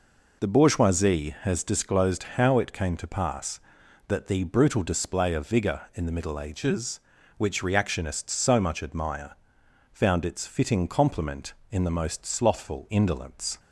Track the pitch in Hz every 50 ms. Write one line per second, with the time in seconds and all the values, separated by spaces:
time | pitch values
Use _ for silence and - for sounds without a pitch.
0 | _ _ _ _ _ _ _ _ 107 101 98 135 156 151 - - 120 98 92 87
1 | 101 101 92 80 73 73 69 - - 101 90 80 - - 104 - - - 98 95
2 | 95 95 92 - - - - - 123 131 135 120 87 - - - 98 90 87 -
3 | - 82 - 101 90 78 69 71 - - - - _ - - _ - - - _
4 | _ - 101 - - - 98 95 92 82 - 113 139 - - 113 85 87 85 -
5 | - - - 90 90 90 85 78 73 - 107 120 101 92 73 - - - _ -
6 | 87 85 82 85 80 82 76 73 73 76 78 - - 139 - 113 120 - - -
7 | _ _ _ _ _ _ _ _ 107 101 - - - 90 95 101 101 - - -
8 | 85 73 71 - - - - - - - 123 113 95 85 80 - 82 71 - 80
9 | 78 78 73 73 71 67 - _ _ _ _ _ _ _ _ _ _ _ _ -
10 | 113 101 90 87 85 85 - - - - - - 131 - 117 95 87 82 - -
11 | 147 147 - - 80 73 71 67 - - - _ - _ - 92 90 87 85 85
12 | 80 82 - - - - - - 120 110 - - - - 76 65 - _ 107 101
13 | 104 90 78 64 65 67 - - - - - - _ _